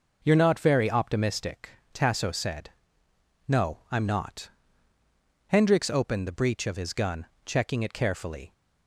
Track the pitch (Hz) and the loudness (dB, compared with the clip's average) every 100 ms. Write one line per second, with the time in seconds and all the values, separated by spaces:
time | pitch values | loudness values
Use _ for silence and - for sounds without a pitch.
0 | _ _ 147 156 165 160 160 139 110 117 | _ _ 4 6 4 4 4 4 2 0
1 | - 110 107 - - - - - _ - | 0 0 0 -2 -8 -10 -20 -20 _ 0
2 | 131 110 98 - 98 78 - _ _ _ | 0 0 -4 -4 -6 -8 -14 _ _ _
3 | _ _ _ _ - 131 85 82 _ 120 | _ _ _ _ 0 2 2 -4 _ -2
4 | 104 104 - - - _ _ _ _ _ | 0 -2 -4 -14 -20 _ _ _ _ _
5 | _ _ _ _ _ 202 208 196 - 143 | _ _ _ _ _ 2 4 2 2 -2
6 | 113 104 92 87 127 113 113 95 87 - | 0 -2 -4 -2 -2 0 -6 -6 -6 -2
7 | 101 82 - _ - 135 120 127 110 - | -2 -4 -12 _ -4 -2 0 -2 -4 -2
8 | 113 90 85 76 - _ _ _ | -2 -2 -8 -10 -14 _ _ _